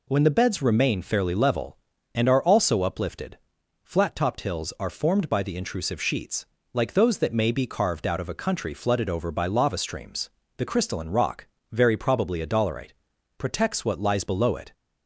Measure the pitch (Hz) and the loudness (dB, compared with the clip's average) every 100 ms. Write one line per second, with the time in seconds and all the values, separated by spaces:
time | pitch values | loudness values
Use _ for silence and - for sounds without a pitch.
0 | _ 139 151 147 247 208 131 110 135 98 | _ 4 4 4 2 2 2 4 2 0
1 | - 104 90 92 135 87 65 - _ _ | 0 0 0 2 0 0 -8 -14 _ _
2 | _ - 120 131 165 214 - 107 92 - | _ 0 4 4 6 4 4 2 0 -2
3 | 92 - 67 - _ _ _ _ _ 180 | -6 -4 -14 -14 _ _ _ _ _ 0
4 | 196 - 139 - 104 85 80 - 95 - | 0 0 -2 -2 -4 -4 -6 -6 -8 -2
5 | 151 196 160 104 101 85 92 92 - 87 | 0 0 0 -2 -2 -6 -6 -6 -6 -4
6 | - 87 - - - _ _ 120 117 185 | -4 -4 -6 -10 -12 _ _ -2 0 2
7 | 240 214 151 113 113 120 123 - 98 82 | 2 2 0 2 2 0 -2 -2 -2 0
8 | 101 85 85 85 - 185 82 71 120 120 | -2 -2 -4 -6 -4 -4 -4 -4 0 0
9 | 95 85 82 78 90 110 143 90 - 69 | 0 -2 -2 -2 0 2 0 -2 -6 -10
10 | 98 - - _ _ - - 240 - 90 | -10 -10 -10 _ _ -8 -2 -2 -2 -4
11 | 80 104 82 - - _ _ 110 120 107 | -2 0 0 -2 -18 _ _ 2 4 4
12 | - 127 90 87 78 110 98 62 - _ | 0 0 0 -2 0 0 0 -4 -12 _
13 | _ _ _ _ 135 - 220 - 113 80 | _ _ _ _ -8 -2 -2 0 -4 -2
14 | 101 101 87 95 117 85 - _ _ _ | 0 0 -2 0 0 0 -10 _ _ _